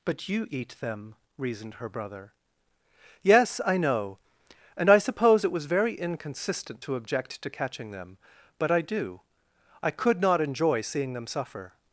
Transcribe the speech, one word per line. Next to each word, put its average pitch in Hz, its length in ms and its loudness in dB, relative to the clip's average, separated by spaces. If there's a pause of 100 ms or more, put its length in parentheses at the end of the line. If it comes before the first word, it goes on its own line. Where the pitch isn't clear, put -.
"But 156 240 -4
you 214 200 -2
eat 127 300 -8
them," 107 360 -8 (220)
reasoned 113 380 -8
her 117 140 -10
brother. 101 440 -10 (880)
"Yes, 220 440 6
I 185 120 2
know, 113 400 0 (580)
and 180 140 2
I 202 80 12
suppose 220 460 4
it 190 80 0
was 165 140 -4
very 196 300 0
inconsistent - 880 -8
to 135 140 -6
object 127 480 -6
to 139 80 -8
catching 127 400 -8
them, 92 280 -12 (400)
but 156 120 0
I 170 100 4
do. 143 400 -6 (600)
I 151 80 0
could 226 300 0
not 185 200 2
enjoy 143 420 2
seeing 135 300 -4
them 120 140 -8
suffer." 101 480 -10 (180)